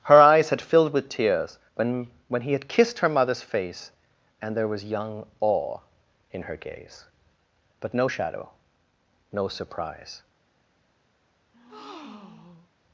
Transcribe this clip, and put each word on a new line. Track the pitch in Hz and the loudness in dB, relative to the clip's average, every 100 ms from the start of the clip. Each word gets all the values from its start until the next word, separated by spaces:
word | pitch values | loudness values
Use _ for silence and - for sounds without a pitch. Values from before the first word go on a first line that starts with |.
Her | - 147 | 10 10
eyes | 147 160 156 | 10 8 4
had | - | -4
filled | - 165 156 | 2 4 4
with | 143 - | 0 -4
tears | - 107 87 82 - _ | -2 0 0 -2 -12 _
when | - 117 123 120 _ _ | -4 -4 -4 -8 _ _
when | 123 | -6
he | 127 | -4
had | 139 - | -4 0
kissed | - 233 - | 2 2 2
her | 170 | 0
mother's | 147 127 120 | 2 0 -2
face, | - 107 90 - - _ _ _ _ _ | -4 -6 -6 -12 -20 _ _ _ _ _
and | 107 | -6
there | 110 107 | -4 -4
was | 104 | -6
young | 101 104 110 107 - _ | -6 -6 -6 -12 -16 _
awe | 107 95 69 - _ _ _ _ _ | 0 0 -2 -12 _ _ _ _ _
in | 92 | -14
her | 85 80 | -12 -12
gaze; | - - 87 - - _ _ _ _ _ _ _ | -14 -16 -20 -20 -20 _ _ _ _ _ _ _
but | 110 | -6
no | 120 131 | -2 -2
shadow, | - 82 - - _ _ _ _ _ _ _ _ | -2 -6 -8 -14 _ _ _ _ _ _ _ _
no | 101 98 | -6 -6
surprise. | - 90 - 80 76 - - _ _ _ _ _ _ _ _ _ _ _ _ _ 233 240 427 - 349 277 208 190 165 170 170 170 _ _ | -8 -12 -10 -10 -12 -20 -20 _ _ _ _ _ _ _ _ _ _ _ _ _ _ -20 -20 -18 -18 -18 -20 -20 -20 -20 -20 _ _ _